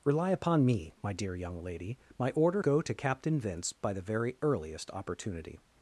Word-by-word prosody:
Rely 160 Hz, +6 st, +3 dB
upon 170 Hz, -5 st, +5 dB
me, 105 Hz, -11 st, +2 dB
my 100 Hz, -, -2 dB
dear 95 Hz, -1 st, -4 dB
young 90 Hz, -1 st, -7 dB
lady, 90 Hz, +8 st, -8 dB, 0.2 s
my 130 Hz, 0 st, +1 dB
order 175 Hz, +7 st, +4 dB
go 150 Hz, -5 st, +4 dB
to 145 Hz, -, -3 dB
Captain 140 Hz, +3 st, 0 dB
Vince 95 Hz, -, -3 dB
by 105 Hz, -, -3 dB
the 95 Hz, -1 st, -6 dB
very 115 Hz, +6 st, -1 dB
earliest 85 Hz, -, -1 dB
opportunity." 90 Hz, -2 st, -8 dB
115 Hz, 185 wpm, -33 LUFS, 90-145 Hz, 0.2 s, upon